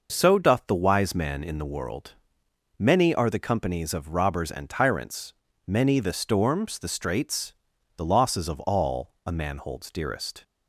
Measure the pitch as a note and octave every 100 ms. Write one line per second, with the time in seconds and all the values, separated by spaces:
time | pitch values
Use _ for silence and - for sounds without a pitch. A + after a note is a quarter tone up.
0 | _ - F3 G3 E3+ B2 - F#2+ F#2 G2
1 | G2 F2+ D2+ C#2 E2 D#2 D2 C#2+ B1 A1
2 | - _ _ _ _ _ _ _ G#2 F#3
3 | E3+ - A#2 G2+ - A2+ F#2+ F2 D#2+ E2+
4 | D2+ E2+ F#2+ F2 D#2+ - C#2+ - C3 F2
5 | - - - _ _ _ - G#2 C3+ C#3
6 | F#2 - - G2+ A2+ E3+ A3 - - -
7 | F#2 F#2+ D3 - - _ _ _ _ -
8 | E2 G#2 B2+ G2 E2 C#2+ - G2 C#2+ B1+
9 | B1 _ - E2 D2 C#2+ - C2 - F#2
10 | D2 - - - _ _